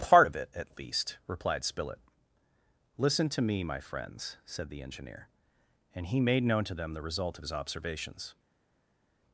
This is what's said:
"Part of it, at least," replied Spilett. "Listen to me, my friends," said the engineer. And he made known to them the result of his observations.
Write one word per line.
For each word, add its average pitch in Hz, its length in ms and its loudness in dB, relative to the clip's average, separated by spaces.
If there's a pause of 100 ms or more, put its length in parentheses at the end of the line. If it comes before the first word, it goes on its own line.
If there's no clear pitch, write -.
"Part 175 260 10
of 78 120 -2
it, 69 180 -6
at - 240 -8
least," - 380 -6 (100)
replied 82 380 -2
Spilett. - 340 -6 (1000)
"Listen 147 320 2
to 139 100 -2
me, 104 240 2
my 69 160 -4
friends," - 640 -10
said 80 240 -8
the 71 140 -10
engineer. 65 440 -12 (680)
And 87 120 -6
he 123 140 0
made 123 240 4
known 110 200 4
to 92 100 -4
them 80 180 -4
the 78 100 -6
result 85 360 -4
of 76 60 -12
his 76 100 -8
observations. 78 800 -8 (1000)